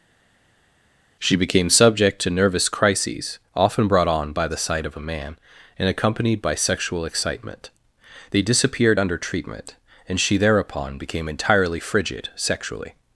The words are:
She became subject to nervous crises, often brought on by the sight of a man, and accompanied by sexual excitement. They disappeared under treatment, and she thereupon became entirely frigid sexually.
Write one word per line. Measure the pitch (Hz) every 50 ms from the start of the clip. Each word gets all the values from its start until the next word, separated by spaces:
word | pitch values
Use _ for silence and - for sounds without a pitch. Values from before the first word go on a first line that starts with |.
| _ _ _ _ _ _ _ _ _ _ _ _ _ _ _ _ _ _ _ _ _ _ _ _
She | - - -
became | 87 90 82 - 95 87 87
subject | - - 120 117 107 95 104 98 - _
to | - 95
nervous | 87 90 98 101 90 87 - -
crises, | - - - 104 98 - - - - - - - - - _ _ _
often | - 92 107 - - 113 98
brought | 98 90 87
on | 85 80 78 73 76
by | 76 85 82
the | 78 78
sight | - - - 85 80 78
of | 78 -
a | 78 73
man, | 80 80 78 69 73 76 _ _ _ - - - _ _
and | - 95 95
accompanied | 92 - - 110 110 - 120 113 113 107
by | - 82 76
sexual | - - - 92 - - - 92 85 82
excitement. | 80 - - - 87 67 - - 53 50 _ - - _ _ _ _ _ _ _ - - - - _
They | - 101
disappeared | 98 104 120 - - 127 - - 117 113 110
under | 98 98 90 85
treatment, | 80 - - - 87 - 52 55 53 - - - _ _ _ - _ _
and | - 92 90
she | - - 104
thereupon | 92 101 107 110 101 - - - 78 69 69 67
became | 67 - - - 82 80 78
entirely | 76 - - - 107 98 92 85 82 82
frigid | - - - 104 90 - - 52 - - -
sexually. | - - - - - - - - 53 - - - _ _ _ _